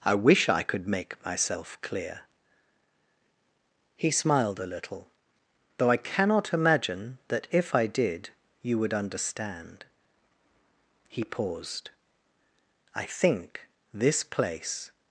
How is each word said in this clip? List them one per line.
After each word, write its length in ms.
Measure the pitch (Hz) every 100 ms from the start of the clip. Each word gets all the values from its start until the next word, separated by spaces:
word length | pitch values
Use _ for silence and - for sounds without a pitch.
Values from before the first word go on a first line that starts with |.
I 120 | -
wish 340 | 101 113 196 -
I 140 | -
could 240 | - 101 90
make 260 | 98 87 -
myself 540 | 95 90 - 90 - -
clear." 380 | - 98 85 85 - _ _ _ _ _ _ _ _ _ _ _ _ _ _ _ _
He 140 | - 165
smiled 500 | - 156 143 110 98
a 60 |
little. 440 | 92 87 - 90 - _ _ _ _ _ _ -
"Though 140 | 123
I 60 | 123
cannot 560 | - - 202 214 208
imagine 680 | 165 160 156 - 92 113 131 _
that 200 | 120 -
if 240 | 175 175
I 100 | 127
did 460 | 110 117 113 85 - _ _ _
you 160 | 120 113
would 160 | 110
understand." 920 | 104 101 90 - - 107 85 82 87 - _ _ _ _ _ _ _ _ _ _ _ _
He 160 | -
paused. 680 | 110 - 101 82 - - - _ _ _ _ _ _ _ _ _ _
"I 100 | -
think 600 | 101 - 180 107 85 - - _ _
this 300 | 104 127 147
place 680 | - - 104 82 - - - _ _